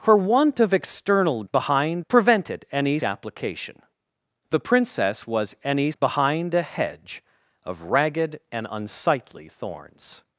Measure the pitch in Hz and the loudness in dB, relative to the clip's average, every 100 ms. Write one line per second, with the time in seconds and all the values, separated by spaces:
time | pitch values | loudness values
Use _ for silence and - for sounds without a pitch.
0 | - 214 190 247 302 269 214 190 - - | 6 4 6 4 4 2 2 2 -2 -8
1 | - 196 175 120 101 131 - 139 156 175 | 0 2 4 0 0 -2 2 0 2 -4
2 | 165 247 208 220 - 92 - 139 143 147 | 4 4 6 2 0 -10 -6 -2 0 0
3 | 117 101 107 - 113 85 - - _ _ | -2 -4 -10 -8 -8 -8 -12 -16 _ _
4 | _ _ _ _ _ 156 - 247 240 - | _ _ _ _ _ -4 2 2 2 0
5 | 98 107 - 113 104 - 139 143 147 156 | -2 -2 -4 -2 -4 -6 -4 0 -2 0
6 | 135 - 139 156 175 170 160 - 95 - | -2 2 0 0 -2 -2 -4 -4 -4 -6
7 | - - _ _ _ _ - 87 85 127 | -18 -20 _ _ _ _ -12 -12 -2 0
8 | 156 151 160 151 _ 117 110 107 107 - | 0 -2 -6 -8 _ -10 -8 -8 -10 -4
9 | - 139 - - 78 _ 104 78 71 _ | 0 -2 -4 -20 -20 _ -10 -10 -16 _
10 | - - _ | -20 -20 _